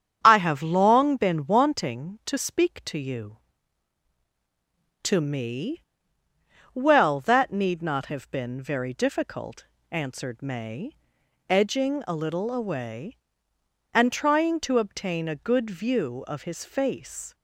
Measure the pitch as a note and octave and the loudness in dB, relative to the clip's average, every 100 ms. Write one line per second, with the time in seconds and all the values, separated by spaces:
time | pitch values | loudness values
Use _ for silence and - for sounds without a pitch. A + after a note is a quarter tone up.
0 | _ _ A3+ G#3+ E3+ C#3+ D#3+ F3+ G3+ A#3+ | _ _ 6 6 4 0 0 4 6 6
1 | C#4+ A#3 G3 E3 C#3 G#3+ D4 C#4+ D3 A#2 | 4 2 0 0 2 4 4 2 -4 -6
2 | D#3 G#3 - C#4 - - F4 - - D#3+ | -10 -12 -6 -6 -4 0 0 -2 -10 -8
3 | C3 B2 G#2 A2 _ _ _ _ _ _ | -6 -6 -8 -16 _ _ _ _ _ _
4 | _ _ _ _ _ _ _ _ _ _ | _ _ _ _ _ _ _ _ _ _
5 | - F#3+ D3 C#3+ A#2 B2 G3+ E4+ _ _ | 0 0 0 -4 -4 -6 -6 -8 _ _
6 | _ _ _ _ _ _ _ B3+ C#4 C#4+ | _ _ _ _ _ _ _ -2 4 6
7 | E3+ C#3+ C3 B3 - G3 F#3+ E3+ E3 C#3 | 6 0 2 2 2 0 -2 -2 -2 -2
8 | - C#3+ - C#3 B2 B2+ C3 C#3 B2+ B2 | -4 -8 -6 -6 -6 -8 -4 -4 -4 -2
9 | C4+ E4 - - - - _ _ _ E3+ | -2 0 -6 -8 -10 -14 _ _ _ -6
10 | C#3 - C3 A#2 C#3 B2 A2 A#2 A#3+ _ | -6 -6 -8 -8 -6 -6 -6 -8 -10 _
11 | _ _ _ _ - F#3+ G#3 C4+ C4+ C#4+ | _ _ _ _ 0 2 2 0 -2 -2
12 | - D#3+ D#3+ E3+ A3 B3+ G#3+ C#3+ A#2 A2+ | -4 -4 -4 -4 -4 -4 -4 -6 -6 -10
13 | F3+ - _ _ _ _ _ _ _ A3 | -12 -16 _ _ _ _ _ _ _ 2
14 | B3 - D4 D4+ E4 E4 - B3 G#3 - | 2 2 2 2 2 -2 0 0 0 -6
15 | F#3+ E3+ D#3+ D3+ - B3+ A3 F3+ A3+ B3+ | -6 -4 -4 -6 0 0 0 -6 -2 -2
16 | C#3 B2 - D3 - E3 - - C4+ D3+ | -2 -6 -8 -8 -8 -10 -8 -2 -2 -4
17 | - - - _ | -12 -16 -16 _